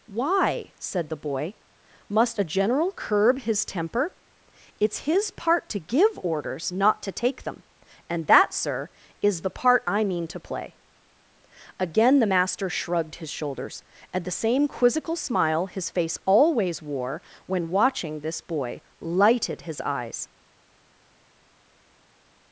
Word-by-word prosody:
"Why?" 270 - 0
said 170 -5 -3
the 160 - -3
boy. 150 +3 -4 0.6
"Must 225 +1 +2
a 200 - +3
general 235 - +1
curb 230 - +2
his 220 -4 0
temper? 230 - -3 0.6
It's 215 +7 -1
his 390 +5 +2
part 335 +1 0
to 205 - -3
give 340 - +2
orders, 165 0 -3
not 195 +4 +2
to 195 - -5
take 245 +3 -2
them, - - -8 0.4
and 165 -2 -4
that, 385 - +8
sir, - - -2 0.3
is 205 -5 +2
the 190 - -2
part 250 +5 +3
I 210 +1 +2
mean 175 -4 -2
to 165 - -9
play." - - -8 1.0
Again 220 - +4
the 230 - +4
master 190 -1 +1
shrugged 170 -2 -2
his 160 -3 -9
shoulders, 145 -2 -6 0.3
and 180 -1 -2
the 180 - -4
same 250 +9 +2
quizzical 305 +6 +1
smile 175 - +1
his 190 -2 -5
face 165 -2 -1
always 205 - +4
wore 140 +1 -5 0.3
when 180 -3 -2
watching 185 - +1
this 160 +2 -5
boy 140 -8 -5 0.2
lighted 205 +8 +2
his 160 -3 -8
eyes. 125 -5 -4
195 Hz, 140 wpm, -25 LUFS, 165-245 Hz, 1.0 s, that